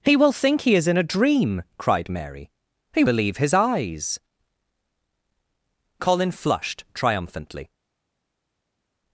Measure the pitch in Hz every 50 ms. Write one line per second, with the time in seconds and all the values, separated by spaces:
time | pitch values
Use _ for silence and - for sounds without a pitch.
0 | _ 294 285 269 294 294 247 - - 269 294 294 - 262 214 180 151 170 170 180
1 | 170 151 - 185 233 285 294 277 190 110 98 90 - _ _ - - - 101 87
2 | 85 - 90 87 76 71 69 69 - _ _ _ _ _ _ _ _ _ - 320
3 | 294 127 120 113 107 101 - - 139 143 180 190 214 247 254 185 120 90 80 76
4 | - - - - _ _ _ _ _ _ _ _ _ _ _ _ _ _ _ _
5 | _ _ _ _ _ _ _ _ _ _ _ _ _ _ _ _ _ _ _ _
6 | - 185 180 180 185 185 175 - - 151 113 - - - - - - _ _ -
7 | - 120 107 95 87 82 - 85 76 _ - 73 67 _ _ _ _ _ _ _
8 | _ _ _ _ _ _ _ _ _ _ _ _ _ _ _ _ _ _ _ _
9 | _ _